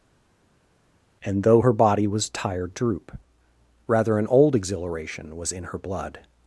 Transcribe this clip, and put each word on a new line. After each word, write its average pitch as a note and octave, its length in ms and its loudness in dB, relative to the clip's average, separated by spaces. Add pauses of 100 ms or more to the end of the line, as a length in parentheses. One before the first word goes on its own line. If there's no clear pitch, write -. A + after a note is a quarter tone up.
(1200)
And G2 220 -2
though A2+ 180 6
her A#2+ 140 4
body G#2 320 4
was G#2 240 -4
tired F2+ 460 -8
droop. - 420 -4 (680)
Rather A2+ 300 2
an G#2+ 100 -2
old C#3 260 6
exhilaration E2+ 840 -6
was E2 160 -8
in F2+ 140 -12
her - 120 -10
blood. F2+ 420 -8 (260)